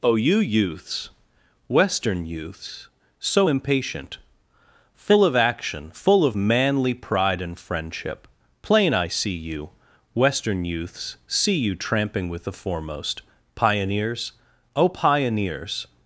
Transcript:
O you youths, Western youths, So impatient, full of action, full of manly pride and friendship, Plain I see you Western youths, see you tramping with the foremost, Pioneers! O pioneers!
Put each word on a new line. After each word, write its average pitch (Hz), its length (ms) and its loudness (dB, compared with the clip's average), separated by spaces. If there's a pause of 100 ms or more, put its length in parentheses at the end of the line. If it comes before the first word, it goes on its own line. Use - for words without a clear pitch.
O 117 120 4
you 143 240 2
youths, 107 720 -2 (560)
Western 123 580 0
youths, 82 640 -12 (320)
So 196 300 2
impatient, 135 680 -2 (800)
full 208 300 4
of 135 100 2
action, 113 560 -2
full 196 320 4
of 110 140 2
manly 127 580 2
pride 95 480 0
and 87 180 -6
friendship, - 680 -6 (340)
Plain 202 320 2
I 90 140 2
see - 280 -4
you 80 360 -8 (420)
Western 117 520 0
youths, 85 520 -6 (100)
see - 280 0
you 110 200 0
tramping 104 540 -2
with 85 140 -6
the 95 100 -6
foremost, 78 680 -6 (320)
Pioneers! 104 760 -2 (420)
O 165 120 4
pioneers! 110 1000 -2 (180)